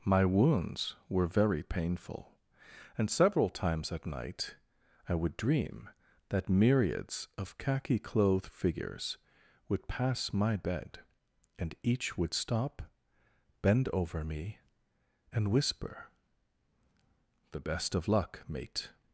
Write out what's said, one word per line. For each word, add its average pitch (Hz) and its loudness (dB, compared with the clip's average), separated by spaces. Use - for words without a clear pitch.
My 95 4
wounds 98 2
were 92 2
very 101 2
painful, - -6
and 107 0
several 165 4
times 82 -2
at 82 -8
night 67 -8
I 90 0
would 82 0
dream 123 -2
that 95 -2
myriads 98 4
of - -10
khaki 135 -2
clothed 98 2
figures - -4
would - -2
pass - -2
my 107 2
bed - -6
and 80 -4
each - -2
would 85 0
stop, - -4
bend 120 4
over 82 -2
me, 80 -6
and 107 0
whisper, - -2
"The 76 -8
best 80 -4
of 87 0
luck, 101 0
mate." - -10